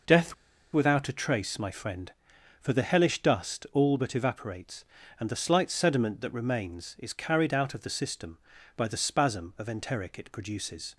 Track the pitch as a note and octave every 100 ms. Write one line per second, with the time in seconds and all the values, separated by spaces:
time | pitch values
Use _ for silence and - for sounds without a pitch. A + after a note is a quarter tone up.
0 | - E3 E3 - _ _ _ D#3 C#3+ C#3+
1 | C#3 - - A#2+ - - G2+ - G#2+ F#2
2 | F#2 - _ - - _ - B2+ - F3+
3 | E3+ - D#3 A2 - - - C#3 C#3+ C#3
4 | B2+ B2 B2+ - G#2+ F2+ - - _ -
5 | - - A2+ A#2+ - F3 D#3+ - F3 C#3
6 | A2+ G2 B2 A#2+ A#2+ B2 F#2 F2 - -
7 | A2 - - D#3+ D#3+ C#3 C3+ A2+ - -
8 | C#3 - E2 E2 _ - - - A2+ -
9 | - - C#3+ G#2 E2+ - A2 A2 - B2
10 | F2 - - - G#2 G#2 - D#2+ -